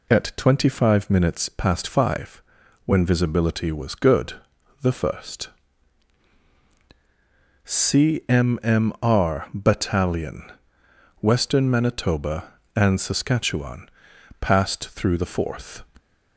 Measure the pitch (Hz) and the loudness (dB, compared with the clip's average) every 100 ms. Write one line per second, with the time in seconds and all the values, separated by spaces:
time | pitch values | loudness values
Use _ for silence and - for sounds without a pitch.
0 | _ 107 - - 131 139 131 - 113 104 | _ 2 2 0 2 4 2 2 4 4
1 | - 95 85 - - - 98 85 - - | 4 2 2 -2 -10 -2 -2 -2 -2 0
2 | 113 - - - _ _ _ _ - 95 | 0 -2 -8 -18 _ _ _ _ 0 2
3 | 87 85 85 85 82 - 85 76 67 - | 2 2 2 0 0 -2 -6 -6 -10 0
4 | 127 113 - - _ _ _ _ 131 - | 4 4 0 -14 _ _ _ _ -4 -2
5 | - - - - - _ _ _ _ _ | -4 -4 -14 -14 -16 _ _ _ _ _
6 | _ _ _ _ _ _ _ _ _ _ | _ _ _ _ _ _ _ _ _ _
7 | _ _ _ _ _ _ - - - 143 | _ _ _ _ _ _ -10 -4 2 4
8 | 156 160 - 123 123 120 113 110 110 - | 2 0 0 2 2 0 0 2 2 -2
9 | 120 107 85 71 - 104 110 101 - 101 | 2 2 2 -2 -8 -2 0 0 -2 0
10 | 90 85 76 - - - _ _ _ _ | 0 -2 -6 -12 -18 -20 _ _ _ _
11 | _ _ 107 123 - 139 131 120 120 - | _ _ 0 0 0 0 2 0 0 -2
12 | - 78 76 78 - _ _ - 101 95 | -2 -2 -4 -8 -10 _ _ 0 2 2
13 | - 98 - 123 - 80 71 62 - _ | -2 -6 -2 -2 -2 -6 -8 -14 -18 _
14 | _ - - - - 95 98 - - - | _ -20 -20 -10 2 2 2 -6 -12 -4
15 | 98 85 90 - - - - - - - | -2 0 -2 -4 -6 -8 -16 -20 -20 -20
16 | _ _ _ | _ _ _